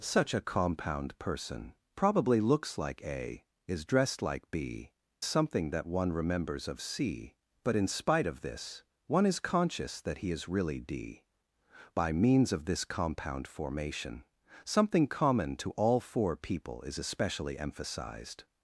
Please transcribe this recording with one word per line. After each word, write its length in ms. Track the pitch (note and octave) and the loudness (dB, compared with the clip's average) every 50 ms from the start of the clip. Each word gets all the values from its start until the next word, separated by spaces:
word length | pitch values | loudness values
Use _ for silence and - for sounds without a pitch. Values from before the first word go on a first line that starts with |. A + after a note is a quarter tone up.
| - | -6
Such 300 | - - F#3+ F3+ - - | 2 2 2 2 4 0
a 80 | G#2+ | -2
compound 720 | - - - G#2 F2+ F2 E2+ - - E2 D2+ C#2+ C#2 C#2 - _ | -2 0 2 2 2 2 2 0 -2 -4 -2 -2 -4 -6 -8 _
person 560 | - - D#2 C#2 - - - A1+ G#1+ A#1+ - _ _ _ _ | -4 -4 -4 -4 -6 -8 -8 -10 -10 -12 -16 _ _ _ _
probably 440 | - G3 G3 G#3 F#3+ A#2+ B2+ B2 A2 | 2 2 4 4 4 4 6 4 4
looks 400 | G#2 A2+ D3 D3+ - - - - | 6 4 4 2 2 -6 -4 -4
like 240 | D#2+ C#2+ C2+ - - | -4 -4 -4 -6 -6
A, 420 | D2+ C#2 C2 B1 A#1+ A#1 B1+ _ _ _ _ _ | -6 -4 -4 -4 -6 -8 -12 _ _ _ _ _
is 180 | - F#2 D#2+ D#2 | -4 -4 -4 -2
dressed 380 | - C3 C3 C3+ - - - G#2 | 2 4 4 4 4 0 -4 -4
like 260 | D#2 C#2+ C2 - _ | -4 -4 -4 -8 _
B, 440 | - E2 C#2 B1 A1+ A1 A1+ - _ _ _ _ _ _ - | -4 -4 -4 -4 -6 -8 -12 -16 _ _ _ _ _ _ -8
something 460 | - - D#3+ D#3 D3+ - G#2+ E2 D2 | 0 2 2 2 2 0 0 0 0
that 160 | D2+ E2 - | -2 -4 -2
one 260 | E2 E2+ F#2 F#2 F#2 | -2 0 0 2 2
remembers 560 | D#2+ E2 D#2+ E2+ F2+ F2+ E2 D2+ D2 C#2+ - | 0 0 0 2 0 0 0 -2 -4 -6 -6
of 140 | - C#2 - | -8 -8 -8
C, 540 | - - - - D3 G#2 C#2+ A1+ A1+ B1+ _ _ _ _ _ _ _ | -8 -8 -4 -2 -2 -2 -2 -6 -10 -14 _ _ _ _ _ _ _
but 140 | B2+ A2+ | 0 2
in 100 | G#2+ G2 | 2 2
spite 380 | F#2 - - - - D#3 E3 C#3+ | 2 0 0 2 2 2 4 2
of 160 | E2+ C#2 B1 | 0 -4 -4
this 420 | - C#2 A1+ - - - - - _ _ _ _ _ | -8 -8 -8 -8 -10 -12 -12 -16 _ _ _ _ _
one 180 | - C3 F3+ G3+ | 0 2 4 4
is 140 | G3+ E3+ - | 4 2 0
conscious 600 | - - - F3 - E3+ - - C#2 - - - | -2 0 2 2 2 2 0 -4 -6 -6 -8 -6
that 160 | _ F2 D2+ | _ -4 -4
he 140 | - - F2+ | -2 -2 -2
is 180 | E2 D2 - - | -2 -2 -4 -2
really 320 | F2 G2+ F2+ D#2 C#2+ B1+ | 0 0 0 0 -2 -4
D. 420 | B1 - C#2+ B1 A1 A1+ A1+ - _ _ _ _ _ _ _ _ _ _ _ - - - _ | -6 -6 -6 -6 -6 -10 -12 -16 _ _ _ _ _ _ _ _ _ _ _ -20 -20 -4 _
By 180 | - E2+ D#2+ | 0 2 2
means 400 | D#2 E2 G#2 B2 C3 C3+ B2 - | 4 4 6 8 8 6 6 4
of 140 | G2 D#2+ D2 | 2 -2 0
this 180 | F2 F2 - - | -2 -2 -2 -2
compound 640 | _ - - F2 D#2+ D2 - - D2+ C2+ C2+ C2 | _ -2 0 0 0 0 -4 -6 -6 -6 -6 -8
formation 760 | - - - D#2 C#2 C#2 D2+ D2+ D2+ C#2+ - - C2 A#1 B1 - _ _ _ _ _ - - - | -10 -8 -6 -6 -4 -4 -4 -4 -4 -6 -6 -8 -8 -10 -12 -16 _ _ _ _ _ -20 -18 -10
something 420 | - - G#3+ G#3+ G#3 - F3 D3+ | 0 2 2 4 4 6 4 4
common 480 | B2 - - D#3 C#3+ B2+ A2+ E2 C#2+ C#2 | 4 2 2 4 4 4 4 2 0 -4
to 140 | - - F#2+ | -4 -6 -6
all 300 | - - G#2 A2+ B2 B2 | 0 2 4 4 4 4
four 340 | - - - B2+ G#2+ F2+ D2+ | 2 0 0 2 2 2 0
people 460 | - - - G2 D#2 _ - A#1 A#1 | -2 -2 -4 -4 -4 _ -8 -10 -8
is 160 | B1+ C2 - | -8 -8 -6
especially 600 | E2 D#2 - - - A2 F2+ - - D#2+ C#2+ C2+ | -6 -6 -6 -2 -2 -2 -2 -2 -4 -4 -6 -4
emphasized. 840 | C2+ D2 C#2+ - - D2 - - - B1 A1 A1 A1 A#1 - - - - _ _ _ | -4 -6 -6 -6 -6 -8 -8 -8 -8 -8 -10 -10 -12 -12 -14 -16 -16 -18 _ _ _